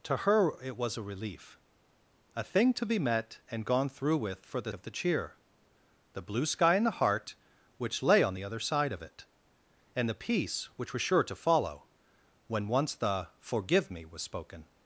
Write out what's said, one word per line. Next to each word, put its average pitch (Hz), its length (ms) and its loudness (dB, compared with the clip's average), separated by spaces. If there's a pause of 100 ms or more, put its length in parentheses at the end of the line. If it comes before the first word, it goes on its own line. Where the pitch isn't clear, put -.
To 135 140 -2
her 196 440 4
it 127 160 -8
was 120 200 -2
a 113 60 -6
relief 101 540 -8 (760)
a 117 120 -4
thing 240 280 4
to - 120 -2
be 214 120 0
met 117 440 0 (100)
and 110 140 -4
gone 131 240 2
through 147 260 0
with 104 300 -4
for 127 160 -6
the - 100 -6
of - 100 -12
the - 80 -12
cheer, 135 480 -2 (760)
the 98 80 -8
blue 104 220 0
sky 165 300 2
in 202 80 2
the 233 160 0
heart, 110 380 2 (420)
which 117 240 -4
lay 185 180 6
on 101 140 2
the 92 100 -6
other 104 180 -6
side 143 340 -2
of 82 80 -10
it, - 240 -16 (680)
and 120 140 2
the 110 160 -6
peace 165 540 -2
which - 160 -6
was 123 80 -2
sure 180 200 4
to - 140 -4
follow, 107 540 0 (580)
when 107 220 -2
once 139 240 0
the 98 340 -2 (120)
"forgive 120 500 0
me" 82 160 -10
was 82 160 -14
spoken. 82 480 -12 (160)